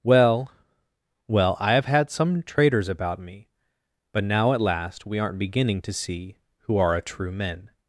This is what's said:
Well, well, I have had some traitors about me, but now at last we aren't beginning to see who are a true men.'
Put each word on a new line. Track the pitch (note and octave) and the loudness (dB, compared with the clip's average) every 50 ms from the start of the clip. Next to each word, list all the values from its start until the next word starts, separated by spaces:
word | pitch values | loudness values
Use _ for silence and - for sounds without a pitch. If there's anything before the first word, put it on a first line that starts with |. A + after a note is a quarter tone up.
| _ | _
Well, | A#2 B2+ B2+ B2 A#2 A2+ A#2+ B2+ - _ _ _ _ _ _ _ _ _ _ _ _ _ _ _ | 6 6 6 6 6 4 0 -4 -10 _ _ _ _ _ _ _ _ _ _ _ _ _ _ _
well, | - A2 G2+ F#2 F#2 - - | 0 2 4 4 4 2 0
I | G2+ G#2+ A#2 | 0 2 2
have | C3+ C3+ | 2 2
had | - C#3 D3 D3+ - | 2 0 0 0 -2
some | - - D#3+ F3 F3+ E3+ D#3+ | -2 -2 -2 0 0 -4 -6
traitors | - - - D3 D3 B2+ A2 G2 F#2+ | -4 0 2 2 4 2 2 -2 -2
about | F#2 E2 F#2 F2 F2 F#2 | -6 -4 -4 -6 -6 -8
me, | F2+ F2 F#2 G2+ A2+ _ _ _ _ _ _ _ _ _ _ _ _ _ | -12 -18 -18 -20 -20 _ _ _ _ _ _ _ _ _ _ _ _ _
but | - G#2+ G2+ | -4 -4 -2
now | G2+ G#2 G#2+ A2 B2 C3+ | 0 0 2 2 2 2
at | A#2 | 2
last | A2 F#2+ F2 E2+ E2+ F2 - - - | 0 0 0 -2 -4 -8 -10 -14 -12
we | G2+ G#2 G#2 | -8 -4 -4
aren't | G#2+ G2 F#2+ | -4 -4 -4
beginning | F#2+ G2+ F#2+ G2 B2+ C3 A#2 G2+ F#2 | -6 -6 -4 -2 0 0 0 -2 -2
to | - - G2 | -6 -8 -8
see | - - - F2+ F2 F2+ F#2+ - _ _ _ _ _ | -8 -8 -8 -8 -10 -10 -14 -18 _ _ _ _ _
who | _ - A2 | _ -2 0
are | G2+ F#2 E2+ E2+ | 2 2 2 2
a | F2 | -2
true | - - - - F#2+ F2+ | -4 -8 -10 -8 -8 -8
men.' | F#2 G2 G2+ F2+ E2 F2 F#2 A2 _ _ _ | -6 -6 -6 -6 -8 -10 -16 -20 _ _ _